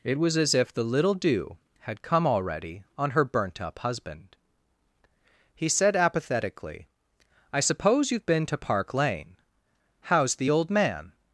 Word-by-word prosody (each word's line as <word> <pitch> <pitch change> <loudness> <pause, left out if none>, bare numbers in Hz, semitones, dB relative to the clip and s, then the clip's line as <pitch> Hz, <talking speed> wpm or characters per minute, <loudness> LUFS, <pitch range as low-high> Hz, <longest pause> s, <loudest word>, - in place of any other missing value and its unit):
It 130 +4 -2
was 165 -1 +2
as 155 -2 +4
if 125 -2 +1
the 120 - -2
little 145 +12 +2
dew 345 - -1 0.2
had - - -10
come 165 0 +1
already 85 - -3
on 145 +1 -2
her 155 +1 +4
burnt 105 -8 -4
up - - -9
husband. 95 -8 -8 1.2
He 160 - -4
said 195 +6 +4
apathetically: 165 - -2 0.7
"I 140 - +1
suppose 250 - +3
you've 230 -4 -3
been 160 -2 +2
to 150 0 -3
Park 100 -3 -3
Lane. 130 - -2 0.7
How's 130 -3 +2
the 135 +2 0
old 160 +3 +2
man?" 205 0 0
150 Hz, 155 wpm, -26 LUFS, 120-170 Hz, 1.2 s, as